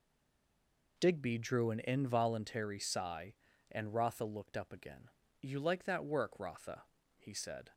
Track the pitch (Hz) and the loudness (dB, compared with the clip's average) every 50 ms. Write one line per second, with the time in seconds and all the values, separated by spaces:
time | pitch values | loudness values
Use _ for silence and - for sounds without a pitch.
0 | _ _ _ _ _ _ _ _ _ _ _ _ _ _ _ _ _ _ _ _ | _ _ _ _ _ _ _ _ _ _ _ _ _ _ _ _ _ _ _ _
1 | - 180 180 147 135 120 117 117 113 - 131 123 117 113 110 113 - - 127 139 | 6 6 6 4 0 0 0 0 0 2 2 4 4 4 2 0 0 0 2 2
2 | 139 123 120 117 117 117 113 110 107 - - 117 107 104 101 98 - - - 113 | 2 4 6 6 6 6 4 0 -4 -2 -2 -2 -2 -2 -4 -4 -4 -2 -2 -2
3 | 92 87 85 80 87 98 - _ _ _ _ _ _ _ - 110 107 107 104 113 | -2 -2 -4 -6 -8 -10 -14 _ _ _ _ _ _ _ -4 -4 -4 0 2 2
4 | 117 117 - - 120 107 107 104 98 _ - 110 92 _ 101 90 - - 69 65 | 2 2 2 0 -4 -2 -2 -6 -8 _ -6 -6 -6 _ -12 -14 -12 -14 -14 -14
5 | - - _ _ _ _ _ _ - 135 135 139 143 165 185 180 - - 185 165 | -18 -20 _ _ _ _ _ _ -8 -6 -4 0 2 2 0 0 -2 -2 -2 -2
6 | 147 143 151 143 113 98 - - 98 87 - - - - - - - _ _ _ | -2 0 2 0 0 0 -4 -6 -6 -6 -6 -8 -10 -10 -10 -10 -12 _ _ _
7 | _ _ _ _ - 110 101 - - 87 76 64 - - - | _ _ _ _ -16 -10 -8 -6 -6 -6 -6 -8 -10 -14 -20